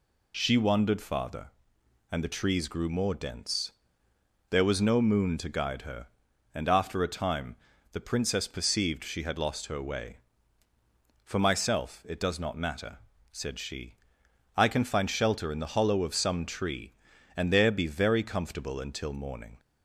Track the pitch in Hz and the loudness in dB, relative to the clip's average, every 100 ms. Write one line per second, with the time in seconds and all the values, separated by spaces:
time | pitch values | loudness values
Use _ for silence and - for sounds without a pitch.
0 | _ _ _ - - 120 107 104 104 104 | _ _ _ -4 4 4 6 4 4 2
1 | - 69 62 - - _ _ _ _ _ | 0 -4 -4 -10 -14 _ _ _ _ _
2 | _ 85 80 - 98 92 78 85 82 87 | _ -4 -2 0 2 2 0 -2 0 0
3 | 98 85 69 60 - - - _ _ _ | -2 -2 -6 -8 -6 -6 -6 _ _ _
4 | _ _ _ _ _ 92 95 98 107 120 | _ _ _ _ _ 4 4 4 4 6
5 | 113 104 95 80 80 73 69 67 69 60 | 6 4 4 0 -2 -4 -4 -4 -10 -12
6 | 62 _ _ _ _ 76 80 95 92 95 | -14 _ _ _ _ -4 4 4 2 0
7 | 87 - 95 76 62 58 _ _ _ 92 | -2 0 -2 -2 -6 -14 _ _ _ -12
8 | - 123 117 98 - - - - 92 73 | -2 0 2 0 -2 -4 -2 2 0 -2
9 | - - 80 80 76 - - 73 69 67 | -6 -6 -4 -2 -2 -4 -8 -6 -4 -6
10 | 60 - _ _ _ _ _ _ _ _ | -8 -16 _ _ _ _ _ _ _ _
11 | _ _ - 98 98 95 - 101 64 - | _ _ -4 2 4 2 0 -2 -2 -14
12 | 73 82 92 82 80 67 85 71 62 - | -12 -2 -2 -2 -6 -4 -6 -6 -12 -16
13 | - _ _ - 73 65 - 67 60 _ | -20 _ _ -10 -8 -8 -10 -10 -12 _
14 | _ _ _ _ _ - 113 123 120 104 | _ _ _ _ _ 2 4 4 2 0
15 | 95 - 113 101 82 76 78 110 110 101 | 0 2 2 2 -4 -4 -2 2 2 2
16 | 85 - 98 90 80 - 90 65 53 _ | 0 0 -2 -2 -4 -4 -4 -6 -10 _
17 | _ - _ - 90 98 110 98 82 76 | _ -20 _ -2 4 6 6 4 -2 2
18 | 104 113 110 98 82 - 65 67 69 - | 4 4 0 -4 -4 -6 -6 -6 -6 -6
19 | 78 69 69 62 57 58 _ _ | -6 -6 -8 -10 -12 -20 _ _